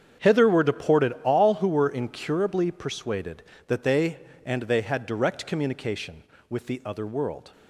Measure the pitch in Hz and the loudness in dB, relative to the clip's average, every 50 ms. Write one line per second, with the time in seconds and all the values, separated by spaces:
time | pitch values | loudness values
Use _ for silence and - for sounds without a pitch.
0 | _ _ _ _ - 196 220 240 233 220 180 165 151 143 139 - - - 156 151 | _ _ _ _ 4 4 6 8 6 6 6 4 4 2 0 0 2 4 4 4
1 | 139 123 120 - - 127 139 160 202 214 214 - 190 190 160 147 143 139 135 127 | 4 2 -2 -2 0 2 4 6 4 4 4 2 -2 0 2 2 0 0 0 -4
2 | 120 117 - - - - 151 170 202 202 196 185 175 175 165 - - 139 - - | -6 -6 -8 -10 -6 -4 -2 -2 -2 -2 0 0 -2 -2 -4 -6 -10 -10 -10 -8
3 | - 120 107 98 87 85 80 - - - - - _ - 123 120 - 135 135 147 | -6 -4 -4 -4 -6 -8 -12 -14 -20 -20 -20 -20 _ -4 -4 -2 0 2 2 2
4 | 165 165 160 - - - - - - 127 127 127 117 107 120 113 107 98 139 123 | 0 0 -4 -10 -20 -20 -20 -16 -6 -6 -4 -4 0 0 0 0 0 -2 -4 -4
5 | 120 104 113 107 123 165 - - - - 185 160 147 135 127 - - 120 104 - | -4 -6 -2 0 0 -2 -2 -6 -8 -6 -4 -4 -2 -4 -4 -6 -6 -6 -6 -6
6 | - - 80 80 - _ _ _ _ _ 117 120 - - 127 127 - 104 101 107 | -8 -14 -16 -20 -20 _ _ _ _ _ -8 -8 -6 -6 -8 -8 -8 -10 -8 -8
7 | 107 107 113 139 147 104 78 64 - - - _ _ | -8 -6 -6 -4 -4 -4 -6 -10 -14 -20 -20 _ _